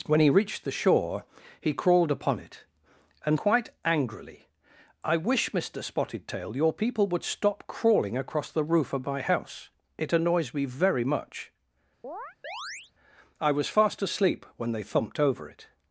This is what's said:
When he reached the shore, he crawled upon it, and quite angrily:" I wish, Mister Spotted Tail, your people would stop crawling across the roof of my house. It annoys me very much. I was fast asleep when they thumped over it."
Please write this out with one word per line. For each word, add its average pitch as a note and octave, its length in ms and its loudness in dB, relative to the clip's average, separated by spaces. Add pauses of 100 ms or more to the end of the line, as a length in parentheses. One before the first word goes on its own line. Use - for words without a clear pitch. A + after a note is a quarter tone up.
When D3+ 120 4
he D3+ 100 8
reached F#3+ 340 2
the G#2 80 -6
shore, G2 540 2 (340)
he D3+ 140 -2
crawled F3 380 2
upon C3+ 280 0
it, - 260 -18 (600)
and D3+ 140 2
quite A3+ 340 2 (140)
angrily:" G#2+ 640 -2 (580)
I E3 140 0
wish, G3+ 360 -2
Mister D3 280 -4
Spotted - 460 -4
Tail, G2 280 -6
your D#3 160 2
people A3 360 0
would - 160 -2
stop - 420 -2
crawling C3+ 500 2
across C3+ 360 -4
the D#3 120 0
roof D#3+ 300 2
of C3+ 100 -4
my C#3 180 -4
house. - 480 -2 (280)
It D#3 160 -2
annoys E3+ 400 2
me C#3 120 0
very C3 380 0
much. - 480 -4 (1900)
I D3+ 140 0
was C#3+ 160 -2
fast G#3+ 320 2
asleep - 440 0 (120)
when A#2 160 -4
they A2 100 -4
thumped B2+ 380 -2
over B2+ 260 0
it." - 200 -20 (240)